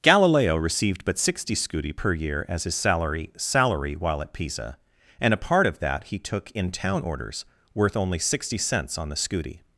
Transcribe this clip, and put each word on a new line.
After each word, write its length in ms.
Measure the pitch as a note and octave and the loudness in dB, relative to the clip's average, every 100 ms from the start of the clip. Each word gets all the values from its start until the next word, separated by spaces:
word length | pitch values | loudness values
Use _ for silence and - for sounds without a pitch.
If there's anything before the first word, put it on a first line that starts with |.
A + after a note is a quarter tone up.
Galileo 520 | D#3 G3 F#3 D3+ G#2 | 8 8 8 6 4
received 500 | D#2+ D#2+ - G#2 F#2 | 2 0 0 0 0
but 140 | - F2+ | -2 0
sixty 340 | - - - | -2 -2 -4
scudi 420 | - - D#2 D2+ | -4 -2 -4 -4
per 200 | - G#2+ | -4 -2
year 280 | E2 D#2 D2 - | 0 -2 -4 -4
as 140 | E2+ | -6
his 100 | F2 | -4
salary 560 | - G#2+ E2+ D#2+ D#2+ D#2+ - | -2 2 2 0 -4 -8 -8
salary 580 | - C#3 B2+ D#2 C#2+ | 0 2 2 2 -4
while 280 | D2+ E2+ D2 | -2 -2 -2
at 100 | D2+ | -6
Pisa, 440 | - D#2+ - A1+ - _ _ _ - | -6 -6 -6 -10 -14 _ _ _ -2
and 120 | A#2 | 0
a 120 | G#2+ | 0
part 240 | - F3+ | 2 4
of 140 | D3 D2+ | 4 0
that 260 | C#2+ C#2 | -2 -4
he 120 | - G2+ | -6 -8
took 340 | - G2+ - | -4 -6 -6
in 200 | G#2+ F2+ | -4 -4
town 300 | - F#2 G2 | -2 -2 -2
orders, 420 | E2+ C#2+ A1 - - _ _ | -4 -6 -8 -10 -14 _ _
worth 220 | G#2 G#2 A2 | 2 2 2
only 200 | F#2 F2 | 0 0
sixty 400 | - - - A#2 | -2 -2 -2 -4
cents 400 | - G#2+ C2+ - | -2 -2 -2 -6
on 120 | D2+ | -6
the 80 | C#2+ | -4
scudi. 460 | - F#2+ D2+ E2 _ | -2 -4 -4 -12 _